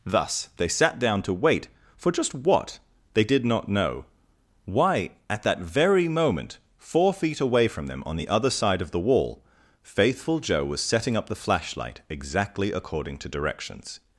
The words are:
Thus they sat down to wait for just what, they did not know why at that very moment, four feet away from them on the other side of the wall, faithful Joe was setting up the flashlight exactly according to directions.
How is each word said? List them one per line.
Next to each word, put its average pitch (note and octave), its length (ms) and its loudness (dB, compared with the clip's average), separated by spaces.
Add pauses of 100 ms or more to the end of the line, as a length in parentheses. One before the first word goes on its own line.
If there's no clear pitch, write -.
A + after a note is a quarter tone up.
Thus - 520 -2
they F2 100 0
sat D#3 320 2
down A2 240 2
to G2 100 -2
wait G#2 340 2 (300)
for - 140 0
just - 220 -2
what, D3 460 0 (340)
they A2 100 4
did B2+ 220 2
not A#2 240 0
know E2+ 360 0 (600)
why B2+ 440 0 (200)
at G#2 140 -4
that G2+ 160 2
very E3 480 2
moment, D3 520 -2 (180)
four F3+ 360 2
feet D#3+ 280 -2
away A#2+ 260 4
from D2+ 200 -4
them C2+ 180 -8
on D#2 100 -4
the D#2+ 140 -4
other A2+ 200 2
side F#2+ 320 0
of E2 100 -6
the - 80 -2
wall, F2 420 2 (400)
faithful B2+ 580 0
Joe E2 240 0
was C#2+ 180 -4
setting A#2 360 0
up - 120 -4
the - 80 -6
flashlight C2 720 -4
exactly F2 640 -2
according D2 480 -6
to - 100 -12
directions. - 720 -6 (200)